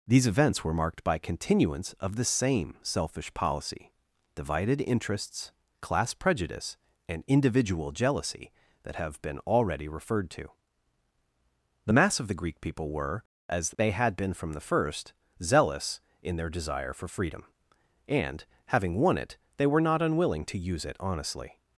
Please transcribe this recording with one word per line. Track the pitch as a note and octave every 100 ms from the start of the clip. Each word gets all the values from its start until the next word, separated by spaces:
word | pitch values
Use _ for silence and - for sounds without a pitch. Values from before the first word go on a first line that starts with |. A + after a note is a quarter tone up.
| -
These | B2+ B2
events | F#2+ D3 -
were | D#2+
marked | E2 E2 -
by | F2+ D#2+
continuance | - E2+ - G#3 G2+ C#2+ - -
of | F#2+
the | G#2+
same | A#2+ - C3 B2 D2+ -
selfish | - G2+ D#2+ E2 -
policy, | - E2+ C#2+ - - - _ _ _ _
divided | - C#3+ D2+ G#2 C#3+
interests, | B2 A#2+ - G#2 - - - _ _ _
class | - E2+ A#2+
prejudice, | - F#3+ D3 E2 - - - _ _ -
and | E2 -
individual | C#3 C3+ A#2+ G#2+ F2 C#2+
jealousy | D2 B2 A#2+ - - - _ _ _
that | -
have | - D#2 D2
been | D#2+ C#2+
already | - A2+ G#2+ C#2+ D2
referred | D2+ - A2 F2+
to. | - C#2+ _ _ _ _ _ _ _ _ _ _ _ _ _
The | -
mass | A#2+ G3 -
of | A2
the | F#2+
Greek | E2+ -
people | - D2 D#2
were, | D2+ C#2+ F#2+ _ _ -
as | F2 E2+
they | - A2
had | G2 A#2+
been | F#2 G2
from | F2+ E2
the | D2+
first, | - E3+ D2+ - - _ _ _
zealous | E2+ C#3 G2+ D2 - - _ _
in | - E2+
their | E2
desire | E2+ D#2+ C2+ B1+
for | - F#2
freedom, | - E2+ - - _ _ _ _ _ -
and, | D3 C#2+ C2 - _ -
having | B2 F#2+
won | F2 F3 F2+
it, | A#1+ - _ -
they | C#3+
were | D3+
not | D#3+ D#3+
unwilling | E3 D#3+ E3+ D#2
to | D2+ G#2
use | F2 E2
it | D2 -
honestly. | F#2+ E2+ C#2 C#2 A#1+ - _